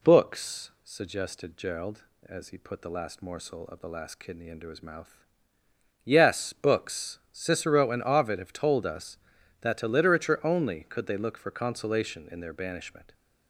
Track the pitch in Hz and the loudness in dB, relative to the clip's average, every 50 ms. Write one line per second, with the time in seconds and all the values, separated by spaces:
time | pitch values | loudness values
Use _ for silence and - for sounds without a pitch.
0 | _ 156 170 139 - - - - - - - - - - _ _ _ - - - | _ 12 10 10 10 6 -8 -10 -10 -10 -10 -12 -14 -16 _ _ _ -20 -10 -10
1 | 104 90 - 101 95 90 - - - 82 80 - - 95 85 82 87 104 104 - | -10 -6 -4 -6 -6 -6 -8 -12 -12 -14 -12 -6 -6 -6 -4 -4 -6 -8 -10 -12
2 | - _ _ _ _ - - 90 78 - - 87 _ - 98 - - 85 85 90 | -20 _ _ _ _ -14 -14 -12 -12 -12 -18 -18 _ -12 -12 -10 -8 -6 -6 -6
3 | 85 80 - _ 98 90 87 82 - - - 82 85 - 90 85 - 82 82 82 | -6 -6 -10 _ -10 -10 -10 -10 -10 -12 -12 -12 -12 -14 -14 -12 -12 -10 -8 -8
4 | 80 76 - _ - - 90 85 85 82 82 78 82 82 80 80 - 80 78 80 | -10 -10 -14 _ -12 -12 -12 -12 -12 -14 -14 -12 -12 -14 -14 -14 -14 -14 -14 -14
5 | 80 _ - _ _ _ _ _ _ _ _ _ _ _ _ _ _ _ _ _ | -16 _ -20 _ _ _ _ _ _ _ _ _ _ _ _ _ _ _ _ _
6 | _ 113 135 160 160 120 - - - - - _ - 143 127 - - - - - | _ 4 6 8 8 8 6 0 -8 -10 -12 _ 4 4 4 4 2 -6 -10 -10
7 | - - - _ _ _ _ - - - 165 - - 165 147 147 139 113 120 120 | -10 -12 -14 _ _ _ _ -8 0 0 0 0 2 4 4 4 4 4 0 -2
8 | - 123 139 156 139 107 104 90 95 - _ - - 151 143 127 95 87 78 82 | 0 4 4 4 4 2 -2 -4 -6 -12 _ -2 2 2 2 2 0 -2 -6 -6
9 | - - - _ _ _ _ _ _ _ _ _ - 120 110 - - 110 117 147 | -12 -16 -18 _ _ _ _ _ _ _ _ _ -2 -2 -2 0 -2 2 2 4
10 | 165 185 175 160 - - 156 - - 156 175 180 156 110 87 78 80 _ - - | 6 6 4 4 4 0 0 2 2 0 2 2 0 0 -2 -6 -10 _ -8 -6
11 | 101 - 101 98 107 113 - - - 98 _ - 120 120 117 - - 107 110 113 | -4 -4 -4 -2 -2 -4 -6 -6 -12 -12 _ -4 -4 -4 -4 -4 -4 0 0 0
12 | 107 - - 85 76 76 85 87 87 82 80 - 92 92 90 85 - - _ - | 0 -2 -8 -12 -14 -12 -12 -10 -10 -10 -8 -8 -8 -8 -8 -8 -12 -14 _ -20
13 | - - _ _ _ _ _ _ _ | -20 -20 _ _ _ _ _ _ _